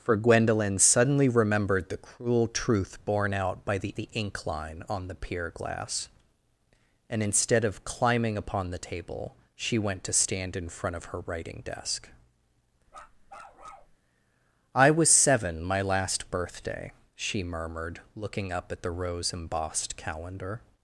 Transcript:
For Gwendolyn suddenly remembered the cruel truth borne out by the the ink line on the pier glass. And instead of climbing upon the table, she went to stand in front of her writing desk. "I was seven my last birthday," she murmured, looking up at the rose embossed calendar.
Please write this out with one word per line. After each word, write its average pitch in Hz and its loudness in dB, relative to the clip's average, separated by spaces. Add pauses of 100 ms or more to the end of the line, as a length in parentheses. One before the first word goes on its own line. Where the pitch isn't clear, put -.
For 117 4
Gwendolyn 110 6
suddenly 139 6
remembered 104 2
the - -8
cruel 120 0
truth - 0
borne 104 2
out 95 -2
by 101 0
the 101 -6
the - -8
ink 107 -6
line 80 -6
on 92 -4
the 95 -10
pier 87 -6
glass. - -8 (1000)
And 110 -2
instead 110 2
of 101 -4
climbing 117 0
upon 92 -4
the 90 -8
table, - -10 (200)
she - -2
went 101 -2
to 107 -4
stand 92 -2
in 87 -6
front 87 -6
of - -10
her 90 -8
writing - -8
desk. - -8 (2750)
"I 135 10
was 156 4
seven 92 4
my 95 0
last 95 -2
birthday," - -6 (240)
she - -4
murmured, 82 -8 (140)
looking 101 -6
up 87 -6
at 101 -10
the 90 -2
rose 87 -4
embossed 80 -6
calendar. 92 -8 (220)